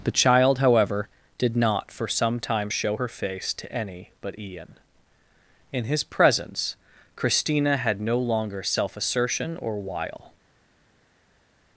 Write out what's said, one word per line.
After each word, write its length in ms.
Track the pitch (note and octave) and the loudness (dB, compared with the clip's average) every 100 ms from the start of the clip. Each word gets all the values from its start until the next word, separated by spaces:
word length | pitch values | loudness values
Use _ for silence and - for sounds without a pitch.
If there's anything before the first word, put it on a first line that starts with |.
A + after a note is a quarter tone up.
The 80 | - | 0
child, 460 | - C3+ B2 C3 C3 | 4 6 6 6 4
however, 500 | C3+ A#2 G2+ G#2 G#2 _ _ - | 6 6 4 0 -6 _ _ -2
did 180 | B2 | 0
not 360 | A#2 A#2 G#2 - | 4 2 2 -4
for 160 | - A2+ | -8 -4
some 320 | - A#2 A#2+ | 0 0 0
time 320 | - A2 G#2 | -2 -2 0
show 280 | - G#2+ | -2 -2
her 140 | G#2+ B2 | -2 -4
face 460 | - G2 F#2+ - | -4 -6 -4 -6
to 180 | - - | -8 -6
any 380 | B2 G#2 F2+ - _ | -6 -6 -8 -14 _
but 180 | - - | -10 -8
Ian. 400 | G2+ F2+ D#2+ - _ _ _ _ _ _ _ _ _ | -10 -10 -14 -20 _ _ _ _ _ _ _ _ _
In 120 | C3 | -6
his 180 | A2 D3+ | -2 -2
presence 760 | - - E3 A2+ - - - - _ - - - | -4 4 4 4 -6 -8 -8 -10 _ -20 -20 -4
Christina 600 | B2 - - D3+ C#3+ C#3 | 0 0 2 2 2 2
had 240 | B2 G#2 | 0 -2
no 180 | G#2+ A#2+ | 0 0
longer 420 | A#2+ A2 G#2+ G2 | 2 0 -2 -6
self 340 | F#2 - G2+ - | -4 -2 -2 -4
assertion 600 | - B2+ A#2+ - E3 E3 | -4 0 0 -2 -4 -4
or 180 | A#2 G#2 | -4 -4
wile. 540 | F#2+ F2 E2 - - _ _ _ _ _ _ _ _ _ _ _ _ _ _ | -4 -6 -6 -8 -18 _ _ _ _ _ _ _ _ _ _ _ _ _ _